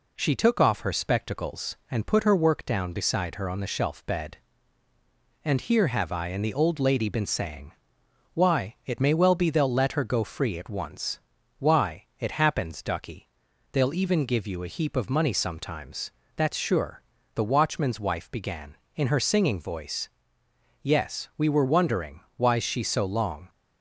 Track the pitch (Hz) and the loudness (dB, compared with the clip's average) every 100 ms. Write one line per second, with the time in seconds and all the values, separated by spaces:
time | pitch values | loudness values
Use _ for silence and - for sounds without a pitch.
0 | _ - - 131 233 - 131 107 98 - | _ -4 -2 4 2 6 4 4 -2 -4
1 | - 120 - 101 82 - - - _ 120 | 0 -2 -2 -6 -6 -6 -10 -12 _ -4
2 | - 214 214 190 160 156 - 104 90 87 | 2 2 4 4 4 2 -2 -2 -2 -2
3 | - 107 87 - 95 95 98 - 92 - | -2 -2 -4 -4 -4 -4 -4 -2 -4 -4
4 | - 85 76 - _ _ _ _ _ _ | -6 -4 -6 -14 _ _ _ _ _ _
5 | _ _ _ _ 160 135 - 233 165 113 | _ _ _ _ 0 0 2 4 4 2
6 | 85 87 87 95 110 113 160 151 135 135 | 0 -2 -2 -2 -2 2 0 2 2 2
7 | 110 110 101 - 85 71 73 _ _ _ | 0 -2 -2 -2 -4 -8 -16 _ _ _
8 | _ _ _ - 180 151 101 - - 120 | _ _ _ 2 2 2 -2 -10 -8 0
9 | 139 160 180 180 175 151 135 123 135 - | 2 4 4 4 4 4 2 2 0 0
10 | 117 120 107 - 131 82 - 101 78 78 | 0 0 -2 -2 -2 -2 -6 -6 -6 -8
11 | - - _ _ _ _ 143 156 95 78 | -8 -8 _ _ _ _ 2 4 2 -4
12 | _ _ 113 - 156 - 87 - - 85 | _ _ -6 0 0 2 -6 -6 -6 -6
13 | - 80 _ _ _ _ _ 135 131 165 | -6 -16 _ _ _ _ _ 0 0 0
14 | 190 175 123 120 101 90 87 - 151 - | 2 2 2 0 -2 -6 -6 -4 -2 -2
15 | 98 139 156 98 90 80 - 80 67 - | 0 0 0 0 -4 -6 -8 -10 -10 -10
16 | - _ _ - 156 - - 170 78 - | -10 _ _ -2 -2 -2 0 0 0 -8
17 | _ _ _ - 107 139 156 - 139 107 | _ _ _ -4 0 2 2 0 -2 0
18 | 101 85 - 117 95 82 73 - _ - | -2 -4 -6 -8 -6 -8 -12 -20 _ -2
19 | 135 139 - 214 180 95 95 82 73 - | 0 2 2 2 2 0 -4 -8 -6 -8
20 | - _ _ _ _ _ _ _ 131 147 | -8 _ _ _ _ _ _ _ 0 0
21 | - - - - 151 147 131 165 175 101 | 0 -8 -12 -2 2 2 4 4 2 0
22 | 76 73 _ - 123 120 - 127 - 123 | -4 -12 _ 0 2 2 0 -4 -2 -2
23 | 95 107 101 76 90 _ _ _ | 0 0 -2 -4 -14 _ _ _